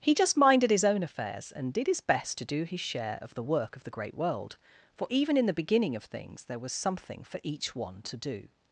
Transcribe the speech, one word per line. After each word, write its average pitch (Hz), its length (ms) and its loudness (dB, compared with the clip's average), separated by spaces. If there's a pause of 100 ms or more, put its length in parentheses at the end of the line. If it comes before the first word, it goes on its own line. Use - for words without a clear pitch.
He 302 140 4
just 370 200 4
minded 262 360 8
his 202 120 4
own 202 200 4
affairs 104 520 -6
and 127 160 -4
did 220 140 -2
his 381 160 0
best - 380 0
to 120 60 -8
do 147 180 -2
his 175 160 -6
share 110 420 -4
of - 140 -14
the 123 80 -4
work 127 360 -2
of 127 60 -16
the - 80 -10
Great 107 240 -8
World, 123 420 -4 (380)
for - 160 -6
even 285 260 2
in 247 120 6
the 175 60 2
beginning 170 420 2
of 104 80 -8
things 104 400 -12
there 120 160 -8
was 127 120 -10
something - 520 -4
for - 180 -10
each - 320 -6
one 98 300 -8
to - 140 -10
do. 117 300 -8 (240)